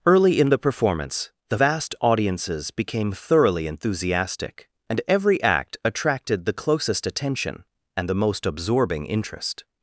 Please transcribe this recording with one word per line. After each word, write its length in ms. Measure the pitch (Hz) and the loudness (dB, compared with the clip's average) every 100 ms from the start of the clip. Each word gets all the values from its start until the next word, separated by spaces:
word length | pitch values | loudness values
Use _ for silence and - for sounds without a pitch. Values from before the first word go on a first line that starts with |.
Early 360 | 170 190 190 127 | 6 6 6 4
in 100 | 139 | 4
the 80 | 135 | 4
performance 720 | 143 - 107 82 69 - - _ _ | 0 2 0 2 -4 -8 -10 _ _
the 80 | |
vast 440 | 107 139 156 - - | 0 2 0 -6 0
audiences 680 | 120 110 101 90 - 78 71 | 2 2 0 -2 -4 -6 -6
became 400 | - 107 113 107 | -6 -4 -2 -4
thoroughly 560 | 95 - 160 120 87 78 | -6 2 4 4 2 -4
enthusiastic, 1000 | 80 113 90 90 90 92 - - - - _ _ | -4 -4 -2 -2 -2 -2 -6 -10 -12 -20 _ _
and 120 | 113 - | -4 2
every 340 | 196 202 196 | 2 2 2
act 340 | 110 78 67 - - | 2 2 -2 -4 -4
attracted 600 | - 156 135 - 101 87 | -2 -2 -2 -2 -2 -2
the 80 | |
closest 520 | - - 156 - 98 95 | -4 -2 0 0 -2 -4
attention 580 | - 139 131 - - - _ _ - | -4 -4 -4 -6 -8 -18 _ _ -6
and 140 | 87 | -2
the 60 | 92 | 0
most 320 | 107 101 98 | 0 0 -4
absorbing 580 | 78 85 123 107 80 73 | -4 -2 0 0 -2 -2
interest. 600 | 107 104 - - - _ _ | -4 -4 -8 -10 -10 _ _